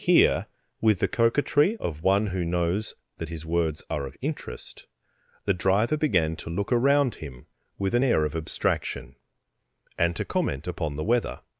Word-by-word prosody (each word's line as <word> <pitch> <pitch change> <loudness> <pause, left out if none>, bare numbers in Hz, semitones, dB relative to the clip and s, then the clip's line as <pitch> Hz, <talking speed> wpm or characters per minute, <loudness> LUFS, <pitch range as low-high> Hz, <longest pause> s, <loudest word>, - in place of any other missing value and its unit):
Here, - - +5 0.3
with 110 -3 +4
the - - +1
coquetry 145 - +2
of 80 - -5
one 100 +3 +4
who 95 -3 -2
knows 90 +4 0 0.2
that - - -5
his 80 -1 -6
words 80 -2 0
are 70 -2 -2
of 70 - -8
interest, - - -4 0.6
the 100 - +2
driver 100 +10 +2
began 85 - +1
to 80 - -6
look 100 +6 -3
around 135 +1 +3
him 65 -5 -10 0.3
with 100 +2 0
an 125 +3 +4
air 80 - +3
of 75 +2 -4
abstraction 80 -1 -1 0.8
and 85 0 +2
to - - -2
comment 70 +6 -2
upon 80 -4 -3
the 75 - -2
weather. 120 +2 0
90 Hz, 165 wpm, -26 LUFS, 80-115 Hz, 0.8 s, Here